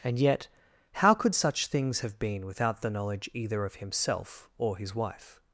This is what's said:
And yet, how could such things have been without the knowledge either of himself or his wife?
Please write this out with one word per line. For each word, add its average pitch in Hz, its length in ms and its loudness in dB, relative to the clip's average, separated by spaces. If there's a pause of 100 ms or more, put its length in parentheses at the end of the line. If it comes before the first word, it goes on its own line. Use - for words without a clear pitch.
And 120 160 -2
yet, 139 280 4 (460)
how 208 200 6
could 214 220 4
such - 340 0
things 131 320 0
have 104 200 -6
been 101 260 -4
without 110 360 -2
the 117 80 0
knowledge 101 440 -4
either 107 320 -2
of 98 100 -8
himself - 800 -6
or 107 200 0
his 98 180 -8
wife? - 460 -6 (120)